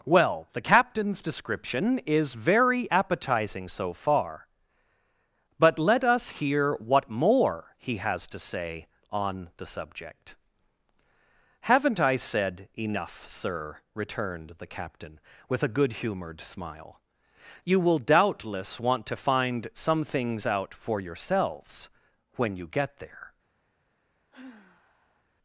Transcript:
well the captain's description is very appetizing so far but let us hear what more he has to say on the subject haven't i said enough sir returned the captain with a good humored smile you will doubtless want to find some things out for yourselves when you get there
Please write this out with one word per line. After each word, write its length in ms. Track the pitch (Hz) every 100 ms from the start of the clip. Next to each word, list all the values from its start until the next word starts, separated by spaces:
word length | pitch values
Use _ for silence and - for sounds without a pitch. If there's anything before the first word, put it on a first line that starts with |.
well 420 | - 175 131 82 -
the 80 | 123
captain's 600 | - 208 240 220 208 196
description 760 | 170 - - 101 - 123 214 262
is 340 | - 151 147
very 580 | 117 113 214 254 247 233
appetizing 760 | 180 - 170 - 117 107 98 92
so 280 | - 92
far 520 | 87 - 143 85 80 - _ _ _ _ _ _ _ _ _ _ _
but 200 | 160 160
let 260 | 160 247
us 240 | 247 240 -
hear 460 | - 143 147 143
what 340 | 139 110 135 -
more 680 | 113 165 262 110 82 - _
he 180 | - 107
has 300 | 104 90 -
to 120 | 95
say 500 | - 98 85 82 - _ _
on 380 | 104 98 95 85 -
the 80 |
subject 680 | 90 - 80 - 82 - - - _ _ _ _ _ _ _ _ _ _ _ _
haven't 380 | - 262 277 208
i 180 | 139 131
said 520 | - 110 95 92 98 -
enough 500 | 110 101 82 - -
sir 520 | - 107 85 78 76 _
returned 600 | 107 104 - 101 85 80 82
the 80 | 90
captain 520 | - 82 _ 80 78 _ - _
with 140 | 127
a 120 | 139
good 180 | 113 139
humored 480 | 107 117 95 85 80
smile 600 | - - 85 76 80 - _ _ _ _ - -
you 160 | 175 190
will 180 | 175 160
doubtless 800 | 113 156 202 - 110 98 95 -
want 280 | 117 127 104
to 100 | 123
find 520 | - 131 127 120 110
some 320 | - - 160
things 400 | 151 139 120 110
out 300 | 117 101 95
for 260 | - - 107
yourselves 880 | 90 85 - 190 120 73 - - - _ _ _ _
when 200 | - 113
you 120 | 92 85
get 320 | 139 139 _
there 340 | - - - _ _ _ _ _ _ _ _ _ _ - 262 220 190 180 _ _ _ _ _ _